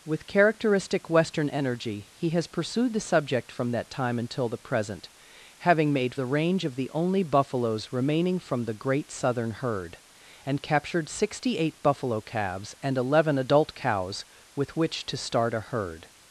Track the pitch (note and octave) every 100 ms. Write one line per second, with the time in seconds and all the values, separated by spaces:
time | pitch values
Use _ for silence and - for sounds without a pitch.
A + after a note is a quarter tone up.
0 | D#3 D#3 - G3+ G#3 A3 A3 G3 - F#3+
1 | - E3 D#3+ - D3 C3+ C3+ A#2+ A#2 G#2
2 | G2+ - E3+ E3+ D#3+ - D#3 A3+ B3 A3
3 | - E3+ C#3 B2 - - B2 A#2 - -
4 | B2 A#2+ A#2 - A#2+ A2+ - A#2 G#2 F2+
5 | - - - - - - F3 D#3+ D3+ C#3
6 | B2+ B2 B2 D3 E3 F#3 E3 B2 C3 D#3
7 | F3+ F#3+ E3+ C#3+ C3+ C3 A#2 A2 - B2+
8 | C3+ D#3 F3+ F3+ - B2+ A#2 G#2+ C#3 C#3
9 | - - C3 A#2+ A2+ G#2+ B2+ G#2 E2+ -
10 | - - - - C3+ C#3 - D3+ - F3
11 | D3+ - G#3+ - B3+ F#3 D#3+ - D3 C#3
12 | C3 A2 - A2+ G2 F#2+ G#2+ - C#3 C3
13 | B2+ D#3 D#3 C#3 C3 C#3+ D#3 - B2+ G2+
14 | F#2 G2+ - - - - C3+ - D#3+ -
15 | - C3+ - B2+ A#2 A2+ G#2 A#2+ F#2 D#2+
16 | - - -